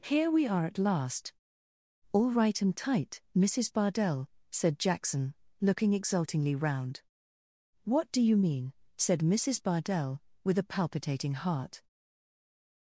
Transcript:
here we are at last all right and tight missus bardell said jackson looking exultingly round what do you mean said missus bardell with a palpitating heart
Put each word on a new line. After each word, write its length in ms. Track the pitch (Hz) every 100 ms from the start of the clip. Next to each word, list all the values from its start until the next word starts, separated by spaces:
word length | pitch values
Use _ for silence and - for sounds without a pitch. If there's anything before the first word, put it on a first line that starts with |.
here 280 | - 294 330
we 160 | 320 269
are 180 | 185
at 140 | 165 -
last 520 | 202 175 131 - - _ _ _ _ _ _ _ -
all 200 | 202 247
right 280 | 240 220 -
and 140 | 196
tight 480 | - 269 233 131 - _
missus 360 | 180 202 - 226
bardell 600 | 220 202 208 196 135 139 - _
said 300 | - 170 147
jackson 540 | 190 175 - 143 135 - - _
looking 320 | 196 185 214
exultingly 640 | 202 196 185 165 160 143 139
round 460 | 151 135 127 135 _ _ _ _ _ _ _ _
what 260 | 208 269 330
do 120 | 254
you 160 | 226 208
mean 340 | 185 135 131 - - -
said 260 | - 175
missus 380 | 160 214 - 247
bardell 640 | 196 170 160 185 135 139 - -
with 160 | 190 190
a 60 |
palpitating 680 | 190 196 170 151 147 139 143
heart 480 | 135 180 147 127 - _ _ _ _ _ _ _ _ _ _